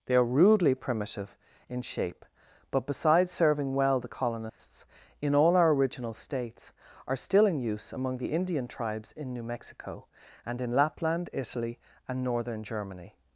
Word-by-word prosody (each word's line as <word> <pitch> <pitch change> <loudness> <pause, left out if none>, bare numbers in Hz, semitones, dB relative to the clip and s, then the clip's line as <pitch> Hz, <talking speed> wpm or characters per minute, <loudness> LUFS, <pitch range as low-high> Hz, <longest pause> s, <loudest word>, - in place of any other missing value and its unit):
They 125 - +1
are 125 -1 +6
rudely 170 - +6
primitive 105 -6 -5 0.3
in 125 0 -4
shape, 90 - -3 0.5
but 135 - -1
besides 160 +5 +4
serving 145 -6 +3
well 135 -1 +3
the - - -9
colonists 115 -3 -5 0.4
in 145 0 +1
all 160 +5 +6
our 170 -3 +6
original 130 -5 0
states, 120 0 -4 0.3
are 130 - 0
still 200 - +5
in 175 -8 +1
use 110 -4 -2
among 130 0 -3
the 125 - -5
Indian 165 -5 -1
tribes 110 -3 -5
in 135 -5 -8
New 120 -1 -7
Mexico 120 0 -5 0.4
and 120 +1 -5
in 125 -1 -3
Lapland, 160 +5 +1
Italy, 120 -1 -4 0.3
and 130 0 -4
northern 120 -3 -3
Germany. 100 -5 -8
130 Hz, 155 wpm, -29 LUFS, 120-150 Hz, 0.5 s, are